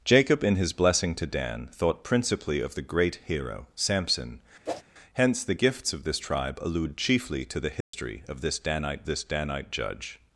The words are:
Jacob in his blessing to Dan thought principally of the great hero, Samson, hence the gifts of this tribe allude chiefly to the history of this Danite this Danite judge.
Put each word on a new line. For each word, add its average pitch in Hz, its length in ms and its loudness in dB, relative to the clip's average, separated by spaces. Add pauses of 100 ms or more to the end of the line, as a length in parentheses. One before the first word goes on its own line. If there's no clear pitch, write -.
Jacob 135 400 6
in 101 120 4
his 90 180 0
blessing 90 400 4
to 80 140 -4
Dan 62 440 -6
thought - 320 0
principally 107 560 0
of 65 140 -4
the 80 80 -6
great 85 420 0
hero, 64 520 -4
Samson, 80 640 -2 (760)
hence 127 280 4
the 98 120 0
gifts 123 420 0
of 71 100 -12
this 76 140 -2
tribe 67 420 -4
allude 82 380 -2
chiefly 78 480 0
to - 120 -6
the 73 120 -2
history - 580 -10
of 67 140 -10
this 76 160 -2
Danite 76 480 -4
this 76 160 -4
Danite 71 500 -4
judge. - 500 -8 (140)